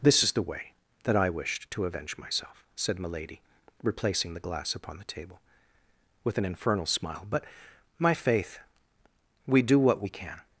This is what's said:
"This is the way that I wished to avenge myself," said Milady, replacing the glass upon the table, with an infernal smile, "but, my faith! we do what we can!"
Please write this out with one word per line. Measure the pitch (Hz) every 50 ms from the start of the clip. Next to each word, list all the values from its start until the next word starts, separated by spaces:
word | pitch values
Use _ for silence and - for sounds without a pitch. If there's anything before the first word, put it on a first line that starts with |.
| -
"This | 143 - - -
is | -
the | - 117
way | 92 85 - - - - _ _ _ _ _ _ -
that | 113 107
I | 101 95 90
wished | 82 80 69 - - - - _
to | - - 95
avenge | 90 85 76 73 - -
myself," | - - - - - - - - - _ _ _
said | - - - 98 90
Milady, | 92 85 85 80 78 - - - _ _ _ _ _ - _ _ -
replacing | 113 101 - - 107 92 - - 87 82
the | 87
glass | - 87 85 78 78 - -
upon | 78 - - 78
the | 85 101
table, | - - - 80 90 - - _ _ _ _ _ _ _ _ _ _ _ _ _ _ _ _ _
with | 117 -
an | - 101
infernal | 92 90 - - 120 107 98 82
smile, | - - - - 80 80 78 87 104
"but, | 104 151 - - - - - - - - _ _ _ _
my | 165 165 165
faith! | - - 127 117 107 90 - - - - _ _ _ _ _ _ _ _ _ _ _ _ _ _ _ _
we | - 131 131
do | 120 113 139 143
what | 135 127 104 -
we | 101 95
can!" | - - 92 78 80 - - _ _ _